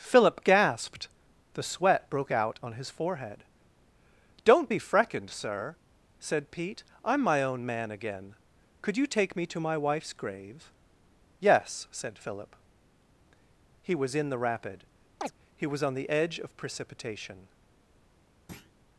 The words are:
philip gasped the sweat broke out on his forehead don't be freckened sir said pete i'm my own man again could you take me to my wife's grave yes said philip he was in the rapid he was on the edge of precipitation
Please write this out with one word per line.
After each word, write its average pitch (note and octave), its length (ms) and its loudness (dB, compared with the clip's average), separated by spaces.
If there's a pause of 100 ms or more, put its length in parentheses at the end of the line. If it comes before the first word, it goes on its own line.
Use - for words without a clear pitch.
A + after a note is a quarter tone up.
philip A3 420 6
gasped F#3 640 2 (460)
the C#3+ 100 -8
sweat - 460 2
broke C#3 220 -4
out A2+ 300 0
on A#2 120 -10
his G#2+ 160 -12
forehead D3 560 -8 (960)
don't C4+ 260 8
be G3+ 120 0
freckened C3+ 500 0
sir A2+ 480 -6 (420)
said D3+ 300 -4
pete F3 340 -8 (220)
i'm C#4 160 2
my D#3 220 4
own B2+ 200 -2
man A#2 280 -4
again G2 440 -8 (460)
could G3+ 160 -2
you C#4 80 2
take G3+ 300 0
me F3 100 -2
to - 140 -8
my D#3+ 180 -2
wife's D3 360 -2
grave G2 580 -12 (680)
yes - 520 4
said A2+ 260 -12
philip - 380 -10 (1300)
he F#3+ 100 -2
was C3+ 220 -2
in D3 160 -2
the B2 80 -4
rapid A2+ 480 -4 (680)
he E3 100 -6
was C#3+ 160 -4
on C3+ 120 -2
the C3+ 140 -6
edge D#3+ 300 0
of - 180 -12
precipitation G#2 920 -12 (1500)